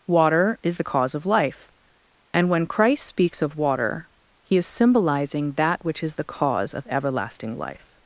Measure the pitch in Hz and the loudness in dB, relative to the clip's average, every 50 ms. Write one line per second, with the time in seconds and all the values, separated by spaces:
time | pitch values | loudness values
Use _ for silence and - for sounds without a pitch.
0 | _ - 170 165 160 156 160 165 185 214 226 - - 170 175 - 175 - - 139 | _ 2 4 4 6 6 4 4 2 2 -2 -2 -4 -4 -2 -2 -6 -2 0 0
1 | 127 131 - 147 160 190 214 220 156 135 - - - _ _ _ _ _ _ _ | 0 0 -2 -4 -2 0 2 2 2 0 -4 -10 -20 _ _ _ _ _ _ _
2 | _ _ _ _ _ _ - 170 180 180 175 165 165 165 - - 214 233 285 - | _ _ _ _ _ _ 0 2 2 4 2 0 0 -2 2 2 4 4 2 0
3 | - - - - 180 170 - - 160 147 151 151 151 139 131 127 120 107 - 160 | -4 -8 0 0 0 0 2 -2 -4 -4 -2 -2 0 0 2 0 0 -2 -2 -6
4 | 165 _ _ _ _ _ _ _ _ _ 196 180 170 - - - 233 247 247 240 | -10 _ _ _ _ _ _ _ _ _ 0 0 0 -2 0 2 4 4 6 4
5 | 185 160 143 143 143 143 - 147 147 147 139 156 156 160 - - - 165 156 - | 4 2 0 0 -2 -2 -2 -4 -4 -2 0 0 0 0 0 -2 -4 -6 -4 -4
6 | 170 156 151 - 156 - - - 151 143 120 92 101 - - - - - 127 139 | -6 -6 -4 -6 -8 -8 -2 -2 0 0 2 0 -2 -4 -6 -10 -6 -4 -4 -2
7 | 139 139 131 120 98 110 - - 117 110 113 71 71 67 69 - - _ _ _ | -2 -2 -2 -4 -6 -6 -10 -12 -10 -10 -8 -8 -10 -10 -10 -14 -20 _ _ _
8 | _ | _